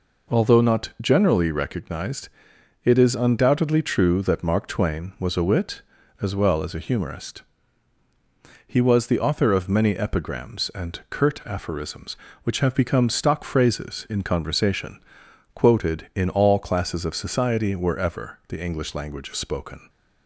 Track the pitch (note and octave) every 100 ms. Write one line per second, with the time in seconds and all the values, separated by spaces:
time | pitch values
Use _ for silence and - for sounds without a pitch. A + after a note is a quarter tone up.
0 | _ _ _ A#2 A2+ A#2 A#2+ A2+ - -
1 | B2 C#3+ G3+ G2+ E2 D2 C#2+ F2+ - D#2+
2 | F#2+ - - _ _ _ _ _ B2 B2
3 | B2 A#2 A#2+ A#2 C3 D3 D3+ D#3 - -
4 | F2+ F2+ F#2+ E2 E2+ F2 - - F2 D#2
5 | F2+ - F#2 F2 F2 B2+ - - _ _
6 | _ _ G2 G2 G2+ D#2+ E2+ E2 - A#2+
7 | D2 - - - _ _ _ _ _ _
8 | _ _ _ _ - - _ B2 B2 A#2+
9 | - - B2 D3+ B2 F#2+ F2+ G#2 A2 F#2
10 | G2+ F#2 D#2 B1+ B1+ - - G2 E2+ -
11 | - - C#3+ - B2+ G2+ - D2+ D#2 -
12 | - - - - - - C3+ B2+ B2 C3
13 | A#2+ - D3 D3 - C3+ B2 - - -
14 | - G#2 F#2 F2 D#2+ E2 G#2 F#2+ - -
15 | _ - - _ _ - A#2+ A#2 E2 D#2+
16 | - - F2+ G2+ G2+ G2+ - F2+ F2 E2+
17 | E2+ - G2 - B2 A2+ G#2 F#2+ F2 D#2
18 | F2+ - A1 - _ E2 F2 D#2+ D2+ D2+
19 | D2 C#2+ - - - C#2+ - C#2 - _
20 | _ _